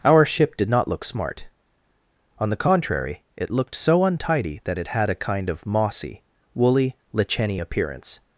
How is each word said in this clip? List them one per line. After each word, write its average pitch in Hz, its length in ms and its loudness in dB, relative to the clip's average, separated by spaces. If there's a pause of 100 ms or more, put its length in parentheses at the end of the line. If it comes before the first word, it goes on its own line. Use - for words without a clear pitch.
Our 156 220 8
ship - 300 0
did 101 140 0
not 120 180 2
look 85 160 -4
smart; - 440 -6 (920)
on 107 100 0
the 104 60 0
contrary 80 680 0 (140)
it - 120 -6
looked 127 260 -2
so 170 280 4
untidy 156 600 -2
that 90 140 -4
it 87 120 -6
had 107 200 0
a 92 60 -2
kind 98 340 -4
of 82 160 -6
mossy, 104 580 -2 (300)
woolly, 127 420 2 (160)
licheny 104 480 -2
appearance. 82 640 -6 (160)